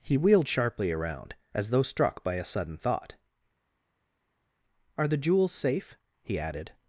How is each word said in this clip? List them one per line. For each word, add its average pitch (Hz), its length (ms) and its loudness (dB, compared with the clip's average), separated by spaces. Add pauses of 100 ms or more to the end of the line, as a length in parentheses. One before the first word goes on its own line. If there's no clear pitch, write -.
He 139 140 2
wheeled 175 300 6
sharply 117 440 0
around, 80 440 -6 (180)
as 107 160 -2
though 123 140 4
struck - 420 -2
by 90 120 -2
a 90 100 -4
sudden 82 320 -4
thought. - 400 -4 (1800)
"Are 151 100 0
the 147 120 0
jewels 180 340 2
safe?" - 440 -2 (260)
he 95 160 -4
added. 78 320 -6 (180)